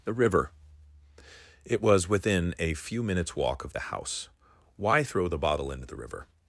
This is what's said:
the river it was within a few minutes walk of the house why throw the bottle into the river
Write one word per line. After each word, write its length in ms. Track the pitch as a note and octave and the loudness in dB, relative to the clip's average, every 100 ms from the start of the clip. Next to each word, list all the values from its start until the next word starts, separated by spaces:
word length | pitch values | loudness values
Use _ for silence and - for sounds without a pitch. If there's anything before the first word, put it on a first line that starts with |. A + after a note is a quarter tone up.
the 100 | - | -4
river 380 | A2+ A#2 F2 - - - - - - - - - - - - | 2 4 4 0 -8 -20 -20 -20 -20 -20 -20 -20 -20 -20 -20
it 180 | - A2+ | -4 0
was 280 | A2 G2 F2 | 6 4 4
within 460 | G#2 G#2+ F#2+ F2 - | 2 4 2 0 -2
a 160 | E2 | -2
few 300 | D#2 - A2+ | -2 -4 -4
minutes 320 | A2+ F2+ E2+ | 0 0 -2
walk 280 | D2 B1+ C2 | -2 -2 -2
of 100 | C2+ | -8
the 200 | - - | -8 -8
house 380 | - - - - _ _ _ _ - | -8 -8 -10 -12 _ _ _ _ -4
why 260 | G#2 D3 | 0 2
throw 260 | C#3 F#2+ F2+ | 2 -2 0
the 120 | D#2+ | 0
bottle 320 | D2+ D2 C#2 | 0 0 -2
into 160 | C2+ B1 | -8 -12
the 80 | |
river 340 | - A#1+ G1+ - _ | -12 -12 -14 -16 _